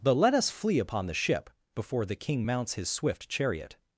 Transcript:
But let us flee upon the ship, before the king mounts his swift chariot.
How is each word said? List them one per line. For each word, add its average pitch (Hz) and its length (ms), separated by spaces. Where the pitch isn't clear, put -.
But 127 140
let 226 160
us 262 160
flee 202 300
upon 101 260
the 87 80
ship, - 380
before 113 320
the 101 80
king 120 320
mounts 123 300
his 92 140
swift - 400
chariot. 101 500